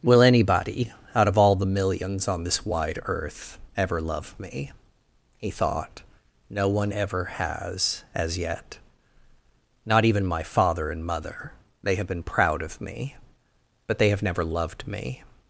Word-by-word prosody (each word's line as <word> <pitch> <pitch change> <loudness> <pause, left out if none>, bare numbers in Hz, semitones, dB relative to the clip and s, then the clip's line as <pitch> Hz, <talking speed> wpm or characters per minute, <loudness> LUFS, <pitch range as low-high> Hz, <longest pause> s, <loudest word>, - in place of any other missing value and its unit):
"Will 120 0 +9
anybody, 120 -1 +5 0.2
out 105 -2 +6
of 105 0 +2
all 100 -1 +8
the 100 +1 -1
millions 95 0 -1
on 90 -4 -1
this 90 - +2
wide - - -2
earth, - - -6 0.2
ever 85 - 0
love 80 0 -6
me!" 70 +1 -9 0.7
he - - -5
thought. - - -3 0.5
"No 100 -1 0
one 105 0 0
ever 100 -3 -2
has - - -2
as 80 +1 -2
yet 85 -1 -6 1.1
not 110 +1 +6
even 105 -4 +4
my 80 -3 -2
father - - +1
and 80 -1 -7
mother. 85 -2 -7 0.3
They 95 -2 +1
have 90 - -4
been 90 -3 -5
proud - - +2
of - - -10
me, - - -8 0.7
but - - -2
they 105 - +7
have 100 0 0
never 85 -4 0
loved 80 0 -5
me. 65 +1 -7
95 Hz, 155 wpm, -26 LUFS, 85-105 Hz, 1.1 s, Will